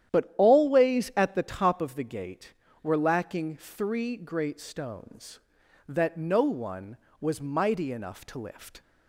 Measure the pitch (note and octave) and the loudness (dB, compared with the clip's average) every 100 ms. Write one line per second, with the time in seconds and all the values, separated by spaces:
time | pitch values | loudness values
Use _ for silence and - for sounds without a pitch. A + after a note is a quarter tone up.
0 | _ F3 - - G#3 C#4+ D4 C#4 B3+ B3+ | _ -2 -2 4 8 8 6 6 6 2
1 | - - F#3+ F#3 E3 - F#3 F3+ D#3 C3 | 0 0 0 0 -4 0 0 0 -6 -6
2 | A#2 A2 F#2 F#2 - _ _ _ D#3 D#3 | -8 -8 -10 -12 -20 _ _ _ -2 0
3 | D#3 E3+ F3 F3+ D#3 D3+ - - G#3 A#3 | 2 0 -2 -6 -6 -10 -18 -6 -4 -4
4 | A#3+ B3 E3+ E3+ D3+ C#3+ - - C3+ G2+ | -4 -8 -8 -4 -4 -8 -14 -10 -10 -12
5 | - - - - _ _ _ _ - C#3+ | -16 -20 -20 -20 _ _ _ _ -8 -2
6 | E3 E3 D#3+ G3+ D4 D3+ A2 F#2 G2 B2 | -2 -2 0 2 2 -2 -8 -10 -12 -20
7 | _ _ D3+ C3+ C#3 D3 G3+ G3+ C#3+ A#2+ | _ _ -4 -4 -4 -2 -2 -2 -4 -6
8 | F#2+ - - C#3 G#2+ - - - _ _ | -10 -12 -14 -12 -12 -14 -20 -20 _ _